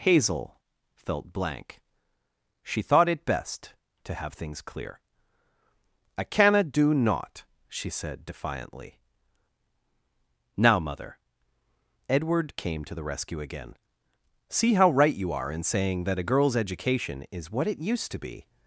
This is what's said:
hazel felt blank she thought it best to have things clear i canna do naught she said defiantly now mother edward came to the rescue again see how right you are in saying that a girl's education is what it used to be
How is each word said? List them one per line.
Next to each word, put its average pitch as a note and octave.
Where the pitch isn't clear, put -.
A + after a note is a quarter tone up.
hazel A2
felt -
blank D#2
she -
thought D#3+
it E3+
best -
to F2+
have D#2
things D2+
clear -
i G2+
canna G#3
do D3+
naught A2
she -
said D2+
defiantly C2+
now A2
mother D2
edward D#3+
came D#2
to -
the D#2+
rescue D2+
again C#2
see A#3
how F#3
right C#3
you F2+
are C#2
in E2
saying F#2+
that F2+
a F2+
girl's C3
education G#2
is E2+
what B2
it G3+
used G#3+
to E2
be A#1